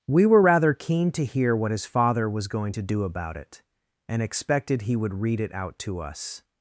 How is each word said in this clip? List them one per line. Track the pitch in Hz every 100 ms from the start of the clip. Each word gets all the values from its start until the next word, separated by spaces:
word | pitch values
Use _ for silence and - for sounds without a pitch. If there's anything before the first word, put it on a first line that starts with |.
| -
We | 151
were | 214 220
rather | 185 170 156
keen | 143 - 165 175
to | -
hear | 135 135 123
what | 113 107
his | 107
father | - 123 120 113 107
was | 107 101
going | 110 104
to | 101
do | 98 104
about | 98 87 82
it, | 76 71 - _ _ _ _ -
and | 113
expected | 110 - - 143 - 131
he | 104
would | 117 107 95
read | 113 110
it | 107
out | 95 92 -
to | - 90
us. | 76 71 - - _ _